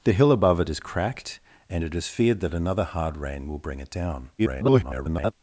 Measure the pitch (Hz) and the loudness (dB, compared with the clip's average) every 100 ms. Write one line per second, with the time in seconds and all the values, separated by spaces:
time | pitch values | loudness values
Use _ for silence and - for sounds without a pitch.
0 | - 95 143 123 92 87 82 76 - 85 | 2 6 6 6 6 4 0 -4 -6 -4
1 | 98 127 - - _ _ _ 87 82 82 | -4 -6 -14 -16 _ _ _ -4 -2 -4
2 | - - 117 107 87 85 87 95 87 87 | -6 0 2 2 -2 -2 -2 0 -2 -2
3 | 80 76 69 69 69 73 76 67 67 87 | -4 -4 -8 -8 -8 -8 -8 -10 -10 -6
4 | 87 69 65 - 107 65 - 131 67 65 | -4 -6 -10 -2 -2 2 4 4 2 -6
5 | 71 80 - _ | -4 -2 -2 _